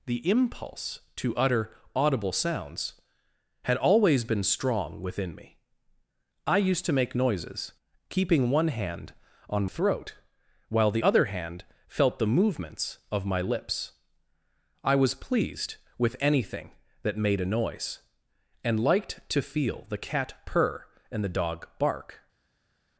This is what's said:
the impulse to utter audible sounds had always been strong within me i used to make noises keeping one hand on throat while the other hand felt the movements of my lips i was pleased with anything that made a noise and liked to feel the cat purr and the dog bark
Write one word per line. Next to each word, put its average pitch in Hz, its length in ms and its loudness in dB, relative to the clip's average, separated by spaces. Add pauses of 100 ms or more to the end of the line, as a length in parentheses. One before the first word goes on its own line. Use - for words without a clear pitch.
the 120 240 -2
impulse - 720 -2 (160)
to 117 180 -2
utter 123 360 2 (240)
audible 127 360 2
sounds 90 680 -4 (640)
had 127 120 2
always 160 460 4
been 110 200 0
strong 92 560 0
within 90 360 -4
me - 240 -20 (880)
i 165 100 4
used 185 280 2
to 165 80 2
make 131 200 2
noises 120 600 -2 (360)
keeping 170 400 2
one 156 200 2
hand 95 440 -6 (340)
on 101 180 0
throat - 520 -2 (520)
while 110 220 2
the 113 140 0
other 185 240 4
hand 87 400 -8 (200)
felt - 320 2
the 113 80 2
movements 113 720 0 (140)
of 98 140 -2
my 92 160 0
lips - 500 -4 (920)
i 135 140 2
was 135 180 4
pleased - 600 -2 (220)
with 117 200 2
anything 135 520 0 (320)
that 104 160 -2
made 104 240 2
a 90 40 0
noise 98 520 -2 (640)
and 113 180 0
liked 170 480 0
to 143 140 0
feel 127 480 -4
the 107 80 -4
cat - 480 -6
purr 98 400 0 (240)
and 107 120 -4
the 95 120 -4
dog 85 340 -2 (100)
bark - 440 -4 (760)